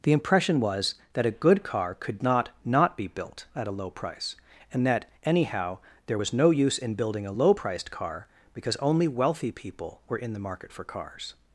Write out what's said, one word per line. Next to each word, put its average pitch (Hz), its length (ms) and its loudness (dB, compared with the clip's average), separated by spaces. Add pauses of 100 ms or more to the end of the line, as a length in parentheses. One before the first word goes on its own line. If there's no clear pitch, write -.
The 147 100 6
impression 170 460 4
was 101 360 -2 (180)
that 120 140 0
a 107 100 -2
good 190 240 6
car 92 320 -4
could 104 300 -8
not 123 260 2 (160)
not 135 320 2
be 101 100 -6
built - 380 -10 (100)
at 113 120 -6
a 98 100 -6
low 95 140 -8
price, - 440 -8 (380)
and 127 140 2
that, 120 180 2 (180)
anyhow, 113 540 0 (300)
there 113 100 -2
was 101 180 -2
no 147 180 6
use 139 280 2
in 110 160 -4
building 107 320 -2
a 98 60 -6
low 143 240 6
priced 98 380 -4
car 82 360 -8 (260)
because - 240 -4
only 160 300 2
wealthy 131 440 0
people - 580 -12
were 113 80 -4
in 117 160 -6
the 101 120 -8
market 92 280 -10
for 92 100 -12
cars. - 520 -12 (180)